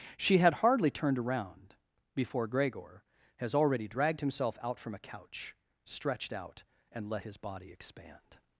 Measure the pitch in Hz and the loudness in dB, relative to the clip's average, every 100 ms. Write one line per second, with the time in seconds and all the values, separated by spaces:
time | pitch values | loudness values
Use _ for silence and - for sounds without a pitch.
0 | - - - 190 175 147 226 262 160 - | -18 -4 4 8 8 6 4 6 2 2
1 | 147 131 120 127 95 90 - - _ _ | 0 2 0 -2 -4 -12 -20 -20 _ _
2 | _ - 123 131 110 127 139 101 80 95 | _ -4 -2 -2 0 2 0 -2 -14 -20
3 | _ _ _ _ 117 143 151 127 107 113 | _ _ _ _ 0 4 4 2 -2 0
4 | 151 160 143 - 123 - 120 123 117 98 | 0 2 -2 0 -2 -2 -6 -6 -8 -10
5 | - 101 - - - - _ _ - - | -10 -14 -12 -12 -14 -16 _ _ -14 -4
6 | 143 123 - 104 87 - - _ _ 117 | -4 -4 -6 -6 -8 -14 -20 _ _ -8
7 | 104 107 107 98 104 95 95 90 - - | -4 -4 -6 -10 -8 -8 -12 -14 -16 -16
8 | 82 76 _ - _ | -18 -20 _ -20 _